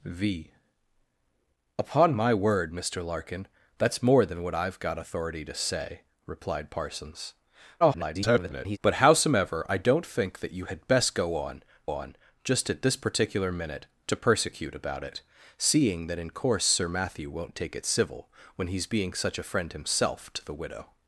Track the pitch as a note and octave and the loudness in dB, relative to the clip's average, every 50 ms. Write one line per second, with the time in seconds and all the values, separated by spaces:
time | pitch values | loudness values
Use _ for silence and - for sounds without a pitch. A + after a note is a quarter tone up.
0 | _ - F2 F2 G2+ G#2 F#2 D#2+ D2+ - _ _ _ _ _ _ _ _ _ _ | _ -10 -4 -2 0 0 0 -2 -8 -14 _ _ _ _ _ _ _ _ _ _
1 | _ _ _ _ _ _ _ _ _ _ _ _ _ _ _ - - - - C#3 | _ _ _ _ _ _ _ _ _ _ _ _ _ _ _ -6 -6 0 6 6
2 | E3 E3+ C3+ G#2+ A2+ A#2+ A#2 G2 F#2+ A2 G#2+ F#2+ E2+ D#2+ E2 F2+ - - - F#2+ | 6 6 6 2 4 4 4 4 4 2 2 2 0 -2 -6 -6 -6 -6 -6 -6
3 | E2+ E2+ E2+ E2 - - F2 F#2 G2 _ _ _ _ _ _ _ A#2+ A#2+ - - | -6 -4 -6 -6 -6 -8 -10 -10 -10 _ _ _ _ _ _ _ 0 0 2 2
4 | B2 B2 C3+ C3 G#2+ D#2+ F2 F2 F2 F2 E2 E2 F2+ F#2+ - - - F2 D#2+ D#2+ | 4 6 6 6 6 4 -2 -6 -4 -4 -2 -2 -4 -4 -6 -4 -6 -4 -4 -4
5 | D#2+ - - E2+ E2 E2 D#2+ D#2+ D2+ D2+ D#2 - - - F#2 F2 - - F2 - | -8 -8 -6 -4 -4 -4 -6 -8 -8 -8 -6 -6 -4 -4 -4 -4 -6 -8 -12 -16
6 | _ _ _ _ _ - E2+ - - F#2+ D#2+ D2 D#2 - - E2 D#2 C#2+ - - | _ _ _ _ _ -12 -12 -8 -6 -6 -4 -4 -6 -6 -6 -6 -6 -6 -8 -10
7 | D2+ D2 D#2+ - - - _ _ _ _ _ _ - - - _ E3+ D3+ - E2 | -12 -12 -14 -14 -14 -14 _ _ _ _ _ _ -20 -20 0 _ 4 4 4 2
8 | D#2+ D#2 D#2 F#2 - A2+ A#2+ A2+ F2 E2 - C2 C2+ G2 G#2 - - G#2 F#2 - | -4 -4 -4 0 4 4 4 4 2 -2 -8 -8 -6 -6 -8 2 2 2 4 8
9 | B2+ C#3+ D#3+ - - D#3 C#3 G2+ F2+ - - E2 - - G2 F#2+ F2 B2 C3 E3 | 8 8 8 8 6 4 4 4 2 2 -2 -6 -2 -2 -2 2 4 4 4 4
10 | - - - - G2+ F#2 - - - - - F#2 F2+ - F#2+ F2 _ - C3 B2+ | 0 -2 -2 -2 -2 -2 -4 -8 -10 -8 -6 -8 -8 -8 -8 -10 _ 4 4 4
11 | A#2+ - - - F2+ E2+ E2+ D2+ C#2+ D2 - - _ _ _ _ _ - D2+ C#2+ | 4 2 0 0 0 0 -2 -4 -4 -6 -10 -12 _ _ _ _ _ -6 -4 -4
12 | C#2+ C2+ - _ _ _ _ _ _ - C3 - - - F#2 - - C3 C3 - | -6 -10 -14 _ _ _ _ _ _ 0 0 0 0 -2 -4 0 0 0 0 0
13 | - A2 - - A2+ - - G#2 F#2+ F#2 F2+ F2 E2+ D2+ C#2 C2 - _ _ _ | -4 -4 0 0 0 0 2 -2 0 0 -2 -4 -6 -6 -8 -10 -12 _ _ _
14 | _ - - - - B2 A2+ - - - - - D#2+ C2+ - D#2 - D2+ C#2 C#2 | _ -4 -4 0 4 4 4 4 2 -6 -6 -8 -10 -8 -8 -8 -6 -6 -6 -6
15 | C#2 - - - _ _ _ _ - - _ _ - - - D#3 D3 G#2+ F2+ E2 | -8 -10 -12 -14 _ _ _ _ -20 -20 _ _ 0 2 4 4 4 2 0 -2
16 | E2+ E2 E2+ E2+ E2+ D#2+ _ - - C3 A2+ F#2 - - - - F#2 E2+ F2 F2+ | -4 -6 -6 -6 -6 -8 _ -2 0 0 2 2 2 2 2 2 0 -2 0 -2
17 | F#2+ F2+ - - D2+ C#2+ D2+ E2 F2 - - - F2 D#2 - - - - - - | -2 -4 -6 -10 -10 -8 -8 -8 -8 -8 -8 -8 -8 -6 -6 -6 -4 -2 2 2
18 | G#2+ C#2 - - - _ _ - - - _ - F#2+ F2+ F#2+ F#2+ E2+ - A#2 G#2+ | 0 0 -2 -14 -14 _ _ -20 -20 -18 _ -6 -4 -4 -2 -4 -4 -2 0 0
19 | F#2+ F2+ F2 - - F#2+ - - E2+ - - G2 F2 D#2+ - D2+ D2 - - - | 0 -2 -4 -4 -4 -4 -4 -4 -10 -4 -4 -4 -4 -4 -8 -8 -6 -4 0 0
20 | A#2+ E2+ D#2+ - - - _ - - - D2 D2 E2 C#2+ - - - - _ _ | 0 0 0 -4 -12 -12 _ -12 -10 -10 -10 -8 -8 -10 -10 -12 -14 -16 _ _
21 | _ | _